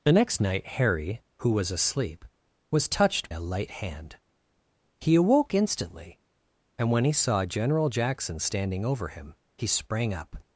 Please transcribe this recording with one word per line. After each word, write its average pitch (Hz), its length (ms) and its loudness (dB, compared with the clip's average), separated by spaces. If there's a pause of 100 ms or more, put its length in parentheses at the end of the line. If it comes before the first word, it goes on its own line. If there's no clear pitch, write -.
The 147 80 6
next 202 300 4
night, 95 240 0
Harry, 98 560 -2 (160)
who 120 140 2
was 101 180 0
asleep, 87 560 -4 (460)
was 151 160 2
touched - 420 0
a 82 100 -6
light 90 320 -4
hand. 78 460 -10 (840)
He 160 160 4
awoke 208 400 4
instantly, 87 640 -4 (580)
and 117 140 0
when 117 140 4
he 151 80 4
saw 104 320 2
General 139 440 0
Jackson 117 520 -4
standing 98 440 -2
over 120 220 -2
him, 76 280 -14 (220)
he - 80 -6
sprang 110 480 -2
up. - 300 -10 (120)